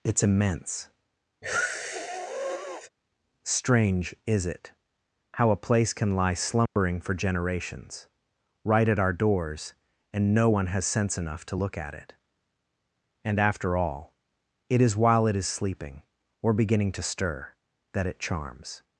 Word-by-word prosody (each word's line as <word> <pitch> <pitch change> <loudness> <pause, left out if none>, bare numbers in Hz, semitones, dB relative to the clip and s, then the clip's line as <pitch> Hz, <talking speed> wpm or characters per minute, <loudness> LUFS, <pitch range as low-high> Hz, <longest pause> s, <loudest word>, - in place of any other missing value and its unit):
"It's 110 -1 +2
immense! 100 -3 +1 2.5
Strange, 100 -9 +2
is 105 -5 +1
it, 85 - -8 0.6
how 120 -2 +3
a 105 - +4
place 115 +3 +2
can 100 -4 -1
lie 95 -1 +2
slumbering 100 -4 +1
for 100 - -3
generations, 90 -1 -4 0.6
right 110 +2 +4
at 105 -2 +3
our 95 -1 +3
doors, 85 -5 -1 0.4
and 100 0 +2
no 115 +1 +5
one 100 -4 +3
has 90 -1 -1
sense 100 -4 0
enough 80 -1 -6
to 95 - -6
look 95 0 -3
at 75 -3 -7
it? 75 - -17 1.1
And 105 -1 -1
after 105 -3 +2
all, 80 -6 -3 0.6
it 125 -1 +3
is 120 -5 +5
while 115 0 +5
it 105 -2 +2
is 95 -3 -1
sleeping, 75 -8 -5 0.4
or 115 - +3
beginning 105 -3 +2
to - - -8
stir, - - -4 0.4
that - - -1
it - - -6
charms. 70 -4 -7
100 Hz, 135 wpm, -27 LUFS, 90-110 Hz, 2.5 s, no